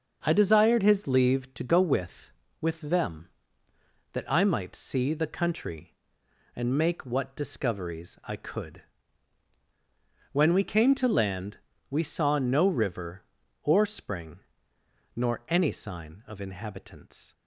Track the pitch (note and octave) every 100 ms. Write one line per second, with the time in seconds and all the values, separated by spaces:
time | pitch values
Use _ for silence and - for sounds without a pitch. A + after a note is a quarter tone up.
0 | _ _ - E3+ F#3+ G#3+ A3 A#3 G3 G#3
1 | - C3 B2+ C3 B2+ - B2+ E3+ F3+ A#2
2 | F2+ - - _ _ _ D#3+ - D3 F3
3 | A#2+ D#2+ E2+ _ _ _ _ _ _ _
4 | _ B2 - D3 G3+ B2 F#2 - - C3+
5 | C3 D3+ D#3+ - F3 E3 F#2+ D#2+ E2+ _
6 | _ _ _ _ _ - A#2+ C#3 E3 E3+
7 | B2+ B2 B2+ - C#3+ - B2+ G2+ F2 E2
8 | E2+ - - G#2+ - A2 D#2+ F2 _ _
9 | _ _ _ _ _ _ _ _ _ _
10 | _ _ _ C#3 D#3 F3+ G3+ G#3+ B3 C4
11 | B3 E3 G#2 F#2 G2 - _ _ _ C#3+
12 | D#3+ - D3 D3 B2+ C3 G3 D3 G#2 F2+
13 | E2+ F#2+ _ _ _ _ - F3+ G#3+ -
14 | - F#2 D#2+ F2+ _ _ _ _ _ _
15 | _ - A#2+ A#2+ - F3 D#3 - G#2 F2
16 | D#2 F2 A2+ G2+ G2 F#2 A2 G2 - D2+
17 | - - - _